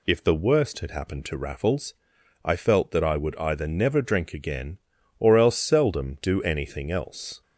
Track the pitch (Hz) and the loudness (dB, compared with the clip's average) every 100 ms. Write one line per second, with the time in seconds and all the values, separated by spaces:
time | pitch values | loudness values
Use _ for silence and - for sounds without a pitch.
0 | - 87 - 80 101 151 139 - - 80 | -2 0 2 2 2 0 0 -6 -8 -8
1 | - 73 - 71 69 69 107 139 - _ | -8 -10 -8 -8 -8 -2 -2 -2 -6 _
2 | _ _ _ _ - 85 - 101 80 85 | _ _ _ _ -4 0 4 2 2 0
3 | 80 76 76 78 80 76 78 82 127 147 | 0 0 -4 -4 -4 -2 -2 0 0 0
4 | 123 98 85 78 78 67 67 92 _ _ | 0 -2 -2 -8 -8 -6 -8 -12 _ _
5 | _ _ 110 113 117 - - 156 131 73 | _ _ 6 8 6 2 2 2 4 0
6 | 67 69 92 95 87 76 69 - 71 87 | -6 -4 0 0 0 -2 -4 -8 -4 -4
7 | - - - - _ | -6 -14 -16 -16 _